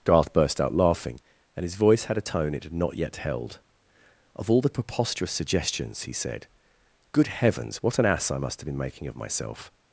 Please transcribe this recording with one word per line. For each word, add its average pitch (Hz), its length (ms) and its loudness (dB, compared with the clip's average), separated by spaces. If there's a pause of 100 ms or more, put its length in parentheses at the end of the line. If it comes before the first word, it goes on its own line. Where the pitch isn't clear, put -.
Garth 82 300 6
burst 76 260 4
out 69 140 0
laughing, 85 460 2 (360)
and 82 80 -6
his 90 120 -6
voice 107 300 6
had 107 120 -4
a 104 100 -6
tone 76 300 -2
it - 80 -8
had 78 100 -12
not 85 220 -2
yet 80 220 -6
held. 60 420 -6 (760)
"Of - 120 -6
all 120 120 6
the 135 80 0
preposterous - 640 -4
suggestions!" - 720 -4
he 62 100 -10
said. - 340 -8 (640)
"Good 147 160 4
heavens! 113 560 0
What 117 160 2
an 120 60 4
ass 92 260 2
I 67 80 -2
must 67 220 -6
have - 60 -10
been 69 100 -4
making 67 320 -6
of 60 80 -12
myself! 55 560 -8 (200)